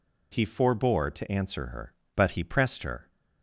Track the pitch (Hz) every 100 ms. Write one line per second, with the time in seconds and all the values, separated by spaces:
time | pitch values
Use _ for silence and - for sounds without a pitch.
0 | _ _ _ - 107 - 123 113 127 95
1 | 71 - - 98 95 - 62 57 55 _
2 | _ - 95 - 80 - 131 - 69 62
3 | - _ _ _